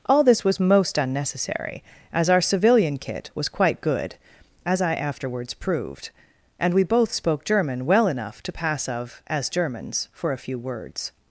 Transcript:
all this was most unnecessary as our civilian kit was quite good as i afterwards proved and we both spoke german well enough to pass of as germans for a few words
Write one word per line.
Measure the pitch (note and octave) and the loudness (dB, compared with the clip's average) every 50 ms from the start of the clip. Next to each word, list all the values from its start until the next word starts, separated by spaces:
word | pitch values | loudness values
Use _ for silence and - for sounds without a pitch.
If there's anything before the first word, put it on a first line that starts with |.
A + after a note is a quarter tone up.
| _ | _
all | - C4+ D4 C#4+ | 4 4 6 8
this | C4 A#3 - - | 6 6 6 4
was | F#3+ F#3+ - | 0 2 2
most | F#3 F#3 G3 G3 F#3 - - | 4 6 6 6 4 2 0
unnecessary | D#3 C3+ C3 C3 C#3 D3 - - C3+ - - - - - - - - _ - - - - _ | -2 -2 0 -2 -2 -4 -4 -6 -6 -6 -6 -6 -6 -6 -8 -10 -14 _ -20 -20 -20 -20 _
as | - E3 E3 E3+ | -2 0 2 4
our | F3+ F3+ | 4 4
civilian | E3+ - G3+ F#3 F#3 A3+ B3 A#3 F3+ D3 C#3+ | 4 2 0 4 4 6 6 6 4 2 -2
kit | C3+ - - G2+ - - - _ | -4 -6 -8 -8 -8 -10 -8 _
was | - D3 - | -6 -6 -6
quite | - - G3 E3 A#2+ - | 0 2 2 2 2 0
good | - D#3 C3+ F2 C#2 - - _ _ _ - _ - _ _ _ _ | -2 0 0 0 -2 -6 -10 _ _ _ -20 _ -20 _ _ _ _
as | F3+ F#3 F3+ | -2 0 0
i | F#3 E3 E3 | 0 -2 -2
afterwards | - C#3+ D3 C#3 - - C3 B2 B2 B2 B2 - | -2 -2 -6 -6 -6 -6 -6 -6 -6 -8 -8 -12
proved | _ - F#3+ F3+ C3+ G2 C2+ C2+ - - - _ _ _ _ _ _ _ _ _ - | _ -4 -2 -2 -2 -2 -6 -10 -12 -16 -18 _ _ _ _ _ _ _ _ _ -2
and | - F3+ F3 | -2 2 2
we | F#3+ F#3 | 2 2
both | - A3+ A#3+ A#3 G#3+ | 4 2 2 2 2
spoke | - - - E3+ D#3 D3 _ | -2 -4 -2 -2 -2 -2 _
german | - G#3+ G#3 F3 C#3 B2+ B2+ B2+ | 0 0 0 0 0 -4 -4 0
well | C#3 F#3 A3+ A3+ | 2 4 4 4
enough | F#3+ C#3 B2+ A2 G#2 - - _ | 2 0 -2 -6 -8 -10 -10 _
to | - | -12
pass | - - E3+ D#3+ D3+ C#3 - | -10 -6 -4 -4 -4 -4 -4
of | - A#2+ A#2+ B2 A#2+ - - _ | -6 -6 -6 -8 -10 -12 -20 _
as | - D#3 D3 C3 - | -6 -4 -4 -4 -4
germans | - F3 E3+ D3 A#2+ G#2+ C#2 - - - - _ _ | -2 -2 -2 -2 -4 -8 -10 -8 -6 -8 -8 _ _
for | - - D#3+ | -6 -4 -4
a | C3+ | -4
few | B2 - - C3 A#2+ | -4 -6 -8 -8 -6
words | A#2 C3 B2 A2 E2+ C2+ - - - - _ _ _ _ | -6 -8 -8 -8 -10 -10 -10 -10 -12 -12 _ _ _ _